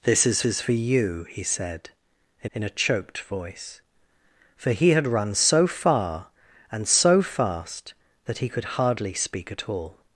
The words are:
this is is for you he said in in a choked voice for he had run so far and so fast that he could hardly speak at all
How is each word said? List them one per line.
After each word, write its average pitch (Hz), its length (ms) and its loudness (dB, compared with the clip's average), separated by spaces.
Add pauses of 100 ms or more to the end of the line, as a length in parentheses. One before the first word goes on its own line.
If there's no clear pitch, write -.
this 113 220 4
is 120 180 2
is 113 160 0
for - 140 -2
you 113 560 0
he 98 140 -10
said 85 480 -6 (500)
in 113 100 -6
in 110 100 -4
a 104 80 -2
choked - 500 -2
voice - 640 -10 (760)
for 127 160 0
he 156 160 6
had 156 180 4
run 104 280 0
so 160 320 4
far 98 600 0 (420)
and 107 160 -6
so 180 360 6
fast - 720 -4 (320)
that - 140 -6
he 127 100 -2
could - 260 -6
hardly 113 380 0
speak - 400 -6
at - 160 -10
all 87 280 -6 (200)